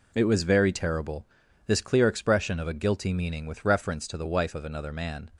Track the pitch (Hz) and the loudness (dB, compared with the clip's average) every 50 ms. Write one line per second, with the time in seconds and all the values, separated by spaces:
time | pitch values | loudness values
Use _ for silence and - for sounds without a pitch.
0 | _ _ _ 113 113 107 113 92 82 85 98 101 101 95 90 - - 85 80 80 | _ _ _ 0 2 4 2 2 4 4 4 6 6 4 2 0 -4 -2 -2 -2
1 | 76 78 76 73 - _ _ _ _ _ _ _ _ - 107 - - - - 127 | -4 -6 -8 -10 -10 _ _ _ _ _ _ _ _ 0 0 0 0 2 4 4
2 | 123 113 110 - - 117 107 98 - - 92 82 80 80 80 73 98 101 101 - | 4 4 2 0 0 2 2 2 2 -2 -4 -4 -4 -4 -4 0 0 0 0 0
3 | - 92 92 90 87 85 82 78 78 78 78 - - 104 101 98 - 98 82 76 | -2 -2 -2 -2 -2 -2 -4 -6 -8 -10 -10 -2 2 2 2 2 2 -4 -6 -6
4 | - - - 82 80 80 85 90 85 78 - 76 73 78 78 76 73 73 73 82 | -8 -10 -8 -6 -4 -2 0 0 0 -2 -4 -10 -10 -8 -8 -8 -8 -8 -6 -6
5 | 85 82 76 71 76 - - | -6 -6 -8 -10 -12 -16 -18